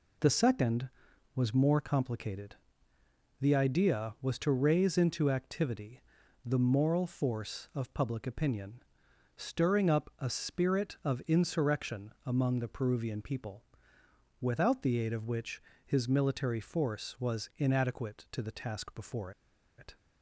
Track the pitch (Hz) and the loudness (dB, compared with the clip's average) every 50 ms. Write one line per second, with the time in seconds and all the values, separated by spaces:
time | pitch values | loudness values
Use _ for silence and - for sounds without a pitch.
0 | _ _ _ _ - 147 - - - 254 262 - 131 117 117 120 131 127 _ _ | _ _ _ _ 2 2 4 4 4 4 4 4 2 2 2 0 -2 -6 _ _
1 | _ _ _ _ _ _ _ 127 127 110 107 131 135 143 147 147 - - 143 135 | _ _ _ _ _ _ _ -2 0 2 4 4 6 6 4 2 2 0 0 0
2 | 131 - 120 - - 110 95 98 101 101 - _ _ _ _ _ _ _ _ _ | 0 -2 -4 -6 -4 -8 -6 -6 -10 -12 -16 _ _ _ _ _ _ _ _ _
3 | _ _ _ _ _ _ _ _ 131 143 143 139 135 135 127 165 202 190 131 107 | _ _ _ _ _ _ _ _ 2 2 4 4 2 2 2 2 2 2 2 0
4 | 110 113 107 _ 127 131 123 - - 151 135 127 135 147 160 180 190 190 - 180 | -2 -6 -8 _ -4 -4 -4 0 0 0 2 4 4 4 4 4 4 2 4 4
5 | 175 170 - - 156 139 135 127 - _ - - 165 131 113 - 104 107 123 - | 2 2 2 2 0 0 0 -2 -4 _ -4 -2 -2 -2 -2 -6 -8 -14 -16 -20
6 | _ _ _ _ _ _ _ _ _ 117 127 127 123 123 127 139 147 160 165 180 | _ _ _ _ _ _ _ _ _ 0 2 4 4 4 4 4 4 2 2 0
7 | 180 175 - - 156 127 113 110 104 - - - - _ _ 143 127 - _ - | -2 -4 -2 -2 -2 0 0 -2 -6 -8 -12 -14 -14 _ _ -6 -6 -6 _ -4
8 | 139 110 117 113 - 135 117 - 160 143 120 101 98 98 117 123 _ _ _ _ | -2 -2 -2 -6 -6 -6 -4 -2 -2 -2 -2 -4 -6 -10 -14 -18 _ _ _ _
9 | _ _ _ _ _ _ _ - - - - - 165 180 196 208 196 175 151 151 | _ _ _ _ _ _ _ -16 -16 -10 -2 0 2 2 2 2 4 4 4 2
10 | - - _ _ 135 123 - - - - _ - 175 180 190 196 208 - - _ | 0 -4 _ _ -6 -6 -4 -6 -8 -8 _ 0 0 2 2 0 -2 -4 -10 _
11 | - 147 127 120 - - 160 170 175 - - 170 147 143 147 - - - 120 98 | -4 -4 -4 -2 0 2 2 4 4 2 0 0 0 0 0 -2 -4 -8 -8 -8
12 | 101 110 - _ _ 131 123 127 127 123 123 120 117 110 - - 135 127 127 117 | -10 -14 -18 _ _ -2 0 2 2 2 0 0 -2 -4 -4 -2 0 0 0 0
13 | 113 113 107 107 - - 139 127 - 104 98 110 _ _ _ _ _ _ _ _ | -2 -4 -4 -6 -4 -4 -6 -6 -6 -10 -14 -14 _ _ _ _ _ _ _ _
14 | _ _ _ _ _ _ _ _ 127 123 117 113 170 226 262 254 - 135 120 120 | _ _ _ _ _ _ _ _ -2 -2 0 2 2 2 0 0 0 0 0 0
15 | 113 110 117 113 107 117 117 117 117 - - - - - - _ _ _ 143 135 | 0 -2 -4 -4 -4 -4 -4 -4 -4 -8 -14 -14 -16 -20 -20 _ _ _ 0 0
16 | 117 123 131 143 139 139 131 - 143 127 117 113 - - - 170 151 120 107 - | 2 2 2 2 2 0 0 -2 -2 -2 -2 -4 -6 -6 -2 -2 -2 -2 -2 -6
17 | - - - - 123 123 113 110 - - _ - 147 135 131 135 131 127 - - | -10 -14 -8 -4 -2 -2 -2 -4 -6 -10 _ 0 2 2 2 2 0 -2 -2 -6
18 | 123 107 104 - - _ - - 107 107 - - - 120 107 104 - - _ - | -8 -8 -8 -14 -18 _ -8 -6 -6 -6 -8 -8 -8 -6 -6 -6 -8 -10 _ -14
19 | 107 - - 117 98 90 101 _ _ _ _ _ _ _ _ - 127 - - _ | -12 -8 -8 -8 -8 -8 -12 _ _ _ _ _ _ _ _ -20 -20 -20 -20 _
20 | _ _ _ _ | _ _ _ _